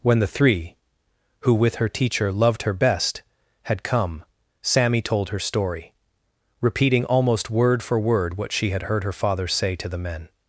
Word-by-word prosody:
When 120 -1 +4
the 105 -3 +2
three, 95 - +2 0.6
who 125 - +4
with 115 0 +2
her 115 - 0
teacher 110 -4 -1
loved 110 +3 +2
her 105 - -1
best, 95 - +1 0.4
had 105 -5 -3
come, 90 - -2 0.4
Sammy 120 -3 +3
told 100 -4 -2
her 105 - -4
story; 90 -4 -3 0.7
repeating 125 +1 +2
almost 120 -4 +1
word 120 +1 +2
for 120 -2 -1
word 100 -5 0
what 105 - -5
she 110 - 0
had 95 -2 -4
heard 105 +2 -2
her 100 - -3
father 95 -1 -2
say 95 +1 0
to 90 - -7
the 90 - -6
men. 85 -1 -9
110 Hz, 175 wpm, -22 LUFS, 95-120 Hz, 0.7 s, When